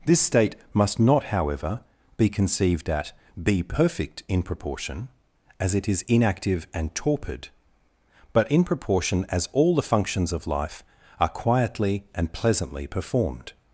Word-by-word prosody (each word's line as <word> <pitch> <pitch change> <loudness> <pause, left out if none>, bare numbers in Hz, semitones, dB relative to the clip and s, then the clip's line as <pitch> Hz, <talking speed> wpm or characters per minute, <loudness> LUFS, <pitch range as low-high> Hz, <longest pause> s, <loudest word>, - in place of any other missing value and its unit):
This 165 +2 +6
state 125 - +4 0.2
must 105 0 +2
not, 135 +5 +6
however, 75 -9 -3 0.4
be 110 - +4
conceived 95 -5 +1
at 75 -2 -3 0.3
be 95 -1 +2
perfect 165 - -1
in 90 -3 +1
proportion 95 +5 -7 0.5
as 95 +1 0
it 100 +2 -1
is 95 -3 0
inactive 100 -7 +2
and 80 0 -5
torpid, 150 -1 -3 0.8
but 115 +3 +3
in 160 +5 +5
proportion 95 - 0
as 90 -3 -1
all 160 +6 +4
the 140 - +3
functions 100 -7 0
of 80 -1 -5
life 75 +1 -4 0.4
are - - +4
quietly 110 -5 0
and 85 -1 -3
pleasantly 70 -11 -1
performed. 60 0 -3
100 Hz, 140 wpm, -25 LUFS, 85-115 Hz, 0.8 s, This